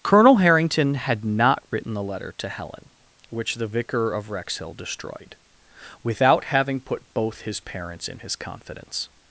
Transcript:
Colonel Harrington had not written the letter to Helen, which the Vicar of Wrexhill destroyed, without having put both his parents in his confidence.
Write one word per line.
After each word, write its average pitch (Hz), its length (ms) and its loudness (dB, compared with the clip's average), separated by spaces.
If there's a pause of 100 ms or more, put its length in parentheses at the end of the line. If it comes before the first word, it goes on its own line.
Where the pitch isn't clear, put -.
Colonel 226 340 8
Harrington 160 580 4
had 120 280 -2
not 110 460 2
written - 240 -4
the 104 80 -4
letter 95 380 -8
to 98 100 -8
Helen, - 400 -12 (400)
which 113 260 -6
the 113 120 -4
Vicar 113 440 -2
of 104 180 -4
Wrexhill 87 440 -8
destroyed, - 600 -12 (680)
without 127 420 4
having 135 340 0
put - 240 -6 (100)
both 110 280 -4
his 107 180 -8
parents 87 480 -10
in - 120 -12
his - 160 -10
confidence. - 760 -12 (220)